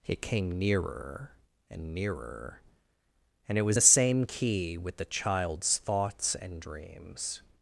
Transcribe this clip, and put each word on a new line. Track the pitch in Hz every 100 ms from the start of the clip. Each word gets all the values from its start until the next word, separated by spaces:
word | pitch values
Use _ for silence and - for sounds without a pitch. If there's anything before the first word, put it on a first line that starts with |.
It | - 92
came | - 113 92 90
nearer | 101 98 - - 67 71 139 - _ _ _
and | - 80
nearer, | 82 101 76 58 58 60 - - _ _ _ _ _ _ _ -
and | 107
it |
was | 104
the | 107
same | - - 127 127
key | 123 - 120 101 85 85
with | 90 -
the |
child's | 82 - 107 95 87 80 - -
thoughts | - 101 101 - -
and | - 92 85
dreams. | 80 76 87 87 85 - - - - _